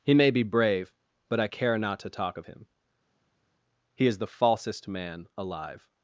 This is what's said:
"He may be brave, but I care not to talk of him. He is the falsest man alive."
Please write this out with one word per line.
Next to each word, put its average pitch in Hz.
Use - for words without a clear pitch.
"He 143
may 143
be 123
brave, 104
but 117
I 107
care 117
not 104
to -
talk 92
of 85
him. -
He 131
is 110
the 101
falsest -
man 87
alive." 78